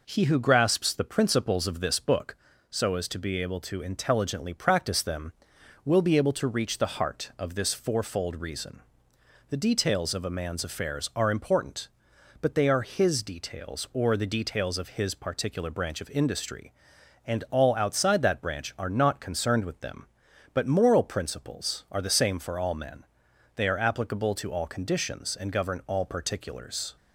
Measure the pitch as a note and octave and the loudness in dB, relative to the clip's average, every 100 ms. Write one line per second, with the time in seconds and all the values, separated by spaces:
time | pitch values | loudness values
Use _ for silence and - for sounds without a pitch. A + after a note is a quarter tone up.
0 | - - D3 D3+ A#2+ B2 A#2 - - - | -2 2 4 4 6 6 6 2 -2 -2
1 | - - G#3+ C3 - F#2 F2+ E2+ F2 - | 0 2 4 4 2 0 0 -2 -2 0
2 | - B2+ - - _ _ _ - G#2 F2+ | 2 2 0 -16 _ _ _ -2 0 0
3 | F2 G2 G2 F#2 F2+ F#2 - F#2+ F2 F#2+ | -2 -4 -2 -2 -2 -4 -4 -6 -6 -4
4 | - A#2 G2 F2+ E2 F2 - F#3 - F2+ | 0 2 2 -2 -6 -2 2 2 2 -2
5 | - D#2 D#2 _ _ _ - - C3+ F3+ | -2 -6 -8 _ _ _ -20 -10 2 4
6 | F3 D3+ C#3 C#3 C3+ A#2 A2 - G#2 - | 6 4 4 0 -2 -2 -2 -2 -2 0
7 | D#2 - - - F2 F#2 F#2+ - - A2+ | -4 -4 -14 -8 -6 -2 -2 -2 -2 -2
8 | G#2+ G#2 F2 E2 E2 D2 - - _ _ | 0 -2 -2 -4 -8 -8 -10 -14 _ _
9 | _ _ _ _ _ C#3+ G#3+ A#3 E3 G2 | _ _ _ _ _ -2 2 2 2 2
10 | E2 F#2+ F2 F2+ F2 E2+ F2+ - D#2+ D2 | 0 -2 -2 -4 -4 -6 -6 -4 -4 -4
11 | - A2+ A2 G#2+ - F#3+ - - - _ | -6 2 2 2 2 0 0 -12 -14 _
12 | _ _ - - D#3 D#3 C#3 C3 - - | _ _ -20 -4 0 2 4 4 0 2
13 | F#3 C#3 G#2 E2+ - - - - - B2+ | 2 2 -4 -10 -10 -10 -10 -10 -6 0
14 | A#2+ A2 G#2 A2 G#2+ A2 F#2 F2+ F2 - | 2 2 0 -2 -2 0 0 -2 -6 -2
15 | G2 - F#2+ E2+ G#2+ F#2+ E2 D#2+ E2+ D#2 | -2 -2 -6 -4 -4 -4 -4 -4 -4 -4
16 | - C#3+ D3 F#2+ - A#1+ - _ _ - | -4 0 0 -2 -6 -12 -16 _ _ -20
17 | - _ - A2+ - C3 C3 A2 G#2 - | -20 _ -4 -4 0 4 4 4 0 2
18 | F#3+ G3+ A#2 E2 E2+ D2 - - F#2 G#2 | 2 4 2 2 -4 -6 -10 -6 -2 2
19 | C#3+ - - E2+ A#2+ A#2+ F2+ - A#1+ G1+ | 2 2 -6 -2 2 2 0 -8 -12 -12
20 | - _ _ - - C3 A#2 E3 A#3+ G#3 | -20 _ _ -20 -4 -2 2 4 6 6
21 | - G2+ E2 - - - - - - G2 | 4 -2 -4 -8 -12 -8 -6 -8 -6 -4
22 | F#2 - A2 F2+ - F2 F2+ D#2 D2 - | 0 2 2 0 -4 -2 -2 -2 -8 -14
23 | - _ _ _ _ - G2 F#2+ A2+ A#2 | -20 _ _ _ _ 0 2 4 2 0
24 | A2+ G#2+ G#2+ G2+ G2 F2 E2 - F#2+ F3 | -4 0 0 0 -4 -4 -4 -6 -2 -2
25 | - - - - G2 G2 F#2 F2+ - G2 | -2 -6 -8 -6 -2 -2 -2 -4 -2 -2
26 | F#2 F2+ - G2+ - B1+ C2+ - - - | -2 -4 -4 -6 -8 -12 -10 -8 -10 -12
27 | _ | _